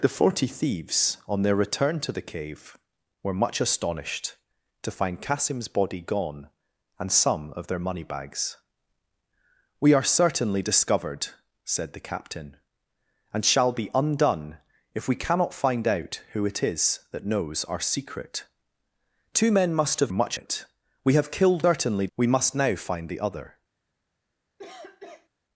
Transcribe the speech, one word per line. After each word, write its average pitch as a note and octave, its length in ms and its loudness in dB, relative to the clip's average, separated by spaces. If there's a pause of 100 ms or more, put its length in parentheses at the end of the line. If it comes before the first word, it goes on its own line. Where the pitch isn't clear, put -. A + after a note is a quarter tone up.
The C3+ 80 4
Forty F3+ 380 2
Thieves, - 800 -2
on G2 140 0
their G2+ 160 4
return C#3+ 420 0
to A#2+ 140 -6
the F#2+ 80 -4
cave, D2+ 560 -12 (440)
were G2 120 -2
much G2 260 0
astonished - 760 -4 (460)
to G#2+ 100 -6
find F#2 300 -4
Cassim's C#3 460 -4
body F#2+ 320 0
gone E2 480 -4 (500)
and F#2 140 -4
some D#2+ 460 0
of F2 100 -10
their F2+ 160 -4
money F2 220 -4
bags. C#2 500 -8 (1300)
"We D3 120 8
are C3+ 220 4
certainly A2+ 480 2
discovered," E2+ 640 2 (380)
said D#2+ 260 -4
the - 80 -14
Captain, - 560 -10 (800)
"and G#2+ 100 0
shall B2+ 300 4
be A2+ 200 -4
undone C3 680 0 (360)
if G#2+ 140 -4
we B2 80 2
cannot - 360 0
find B2 320 0
out F#2 460 0
who G#2 140 0
it G2+ 180 -2
is F2+ 380 -2 (100)
that - 140 -8
knows F2+ 400 -2
our F2 160 -4
secret. - 640 -8 (880)
Two A3+ 180 4
men F#3 240 4
must D3+ 240 2
have A#2+ 140 2
much G2+ 260 0
it; - 320 -8 (400)
we C3 80 6
have D3 180 4
killed F#3 300 4
certainly, A2+ 560 2
we B2 100 4
must B2+ 300 2
now C3+ 180 2
find E2+ 340 -6
the E2+ 120 -6
other. E2+ 380 -6 (2000)